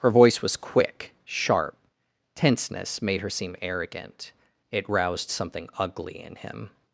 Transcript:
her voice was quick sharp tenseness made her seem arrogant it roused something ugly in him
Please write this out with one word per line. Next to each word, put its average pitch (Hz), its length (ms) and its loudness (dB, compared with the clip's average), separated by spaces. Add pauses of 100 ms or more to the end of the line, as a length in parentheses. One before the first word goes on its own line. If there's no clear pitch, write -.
her 127 80 6
voice 120 320 8
was - 160 -4
quick - 560 -2 (120)
sharp - 500 -2 (580)
tenseness 107 680 -2
made 98 180 0
her 98 80 -6
seem 90 320 -6
arrogant - 720 -8 (400)
it 101 160 -2
roused 90 400 0
something 85 400 -8 (100)
ugly - 440 -6
in - 140 -16
him - 340 -14 (240)